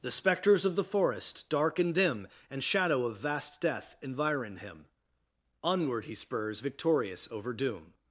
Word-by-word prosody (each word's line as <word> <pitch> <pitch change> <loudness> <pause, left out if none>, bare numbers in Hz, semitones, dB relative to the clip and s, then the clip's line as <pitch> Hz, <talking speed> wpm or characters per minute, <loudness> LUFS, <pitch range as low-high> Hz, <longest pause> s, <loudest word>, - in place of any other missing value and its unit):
The 125 - -5
spectres 190 - +5
of 190 -3 +1
the 200 - +1
forest, 200 0 0
dark 155 +1 +1
and 175 -1 +2
dim, 160 - +2 0.2
And 135 -1 -4
shadow 170 -10 +4
of 115 -3 -4
vast 145 +1 -2
death 170 - -2
environ 135 -6 -3
him 80 -4 -14 0.8
Onward 160 -10 0
he 110 - -10
spurs 110 +1 -3
victorious 140 - 0
over 115 +3 -6
doom. 105 -10 -5
140 Hz, 155 wpm, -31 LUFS, 115-170 Hz, 0.8 s, spectres